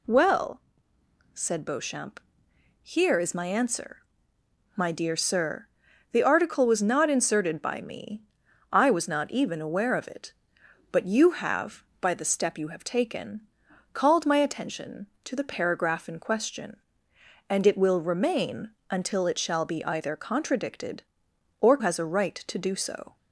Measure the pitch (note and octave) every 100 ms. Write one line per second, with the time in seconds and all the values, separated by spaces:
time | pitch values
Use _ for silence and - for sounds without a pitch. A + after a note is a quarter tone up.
0 | - A#3+ F#4 - - - _ _ _ _
1 | _ _ _ - - E3 D3 C3+ - D3
2 | F3 - _ _ _ _ _ _ - D#4+
3 | F4+ F#3+ F3 F3 F3 G#3 B3 - - -
4 | _ _ _ _ _ _ _ - F3 E3
5 | E3 D#3+ - F#3+ D#3 - - _ _ _
6 | _ A#3 B3+ D#4+ E4+ - A#3+ A3 G#3 C4
7 | D#4 C4+ - G#3 F3 D#3 - - - -
8 | - G#3+ _ _ _ _ _ F#3 C4+ F3
9 | F3 D3+ D3+ B3 C4 D#3+ D#3 F3 A#3+ F#3
10 | - - - _ _ _ - _ _ F3+
11 | F3+ A3 F4 - F#3+ F#2 - - _ _
12 | F#3 E3+ D#3 - E3+ - D#3 E3+ - B3
13 | A#3 - - G#3+ - _ _ - _ -
14 | C#4 E4 B3 F#3+ C#4+ - - - - -
15 | G3+ _ - B3+ C#4 - F3 D#3+ E3+ E3
16 | - E3 - A3 - - - - _ _
17 | _ _ - - _ G3 G3 F#3+ F#3+ F3+
18 | E3 F3 C#4+ D#4 F3+ - A3 _ _ F#3
19 | F3 G3 F3 - - E3 D#3+ D#3+ - D#3+
20 | D3 D3+ - B3 D#4 B3 E3 - - -
21 | _ _ _ _ _ _ A3 C#4 G3+ E3+
22 | D#3+ F#3 F#3 - - G3 F#3 F#3+ - -
23 | - _ _